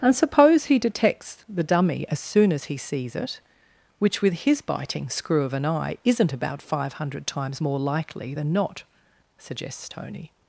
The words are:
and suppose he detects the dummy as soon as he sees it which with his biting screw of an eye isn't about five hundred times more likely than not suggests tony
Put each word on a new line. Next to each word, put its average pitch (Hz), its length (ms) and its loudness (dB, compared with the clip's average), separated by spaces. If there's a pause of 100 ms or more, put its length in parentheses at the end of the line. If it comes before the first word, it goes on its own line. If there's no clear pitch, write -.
and 254 140 4
suppose 302 500 6
he 269 140 4
detects - 580 0 (100)
the 180 160 -4
dummy 156 460 2
as 151 100 -2
soon 208 320 4
as 147 140 -2
he 143 120 -6
sees 127 380 -6
it - 240 -6 (600)
which - 220 2
with 196 120 2
his 285 280 2
biting 139 480 -6
screw - 340 0
of 127 100 -4
an 135 120 -2
eye 151 380 -2
isn't 214 300 2
about 139 280 -6
five 139 320 -4
hundred 143 340 -8
times 135 340 -6
more 139 200 -2
likely 139 540 -4
than 147 220 -4
not 190 320 -2 (540)
suggests - 500 -12
tony - 460 -14 (160)